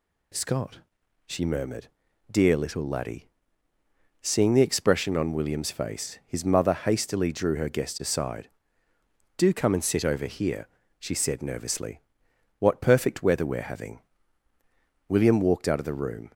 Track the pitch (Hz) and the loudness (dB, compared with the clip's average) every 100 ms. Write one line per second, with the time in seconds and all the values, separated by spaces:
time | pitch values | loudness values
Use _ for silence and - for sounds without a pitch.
0 | _ _ _ - - 131 113 - _ _ | _ _ _ -10 -4 -4 -4 -12 _ _
1 | _ _ _ - 85 73 65 58 - _ | _ _ _ -4 -2 -2 -6 -10 -16 _
2 | _ _ _ 104 92 78 73 85 73 67 | _ _ _ 4 6 6 0 -4 -4 -6
3 | 62 57 _ _ _ _ _ _ _ _ | -6 -12 _ _ _ _ _ _ _ _
4 | _ _ - - 107 123 127 - - 90 | _ _ -4 2 4 6 4 2 2 2
5 | - 85 80 78 76 73 76 - 58 53 | 0 0 0 -2 -2 -4 -6 -6 -8 -8
6 | - - _ 85 87 92 92 90 - 110 | -12 -14 _ -4 2 4 4 0 0 -2
7 | - 98 90 76 90 76 76 73 - - | -2 -2 -2 -2 -2 -2 -2 -4 -6 -8
8 | - - 67 55 55 _ _ _ _ _ | -6 -4 -4 -8 -14 _ _ _ _ _
9 | _ _ _ - 185 - 113 95 - 85 | _ _ _ 2 2 4 2 2 0 0
10 | 82 71 69 - 98 52 - _ _ _ | 0 -2 -4 -4 -4 -4 -10 _ _ _
11 | - - - 67 71 58 60 - 53 - | -8 -4 -4 -4 -6 -8 -8 -8 -8 -12
12 | _ _ _ _ _ _ 101 - - 127 | _ _ _ _ _ _ 0 2 4 4
13 | 131 - 95 85 78 62 - 64 53 58 | 4 0 0 0 0 -4 -6 -10 -12 -14
14 | _ _ _ _ _ _ _ _ _ _ | _ _ _ _ _ _ _ _ _ _
15 | _ 101 113 113 90 87 92 73 71 69 | _ 4 6 6 4 2 0 -2 -4 -6
16 | 67 55 57 | -6 -8 -14